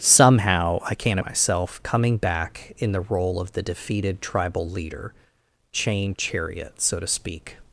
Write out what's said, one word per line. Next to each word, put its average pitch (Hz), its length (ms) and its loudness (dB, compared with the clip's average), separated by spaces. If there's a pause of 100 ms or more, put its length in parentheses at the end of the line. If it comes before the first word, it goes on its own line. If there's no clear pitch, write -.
"Somehow, 95 800 6
I - 120 -4
can't 101 240 0
myself - 640 -2
coming 117 360 2
back 85 600 -4
in 107 140 -2
the 95 80 0
role 92 400 -2
of 92 140 -8
the 98 80 -4
defeated 98 580 -4
tribal 90 500 -2
leader, 85 440 -8 (580)
chained 98 460 -2
chariot, 82 640 -6
so - 240 -2
to 87 80 -6
speak." - 480 -8 (160)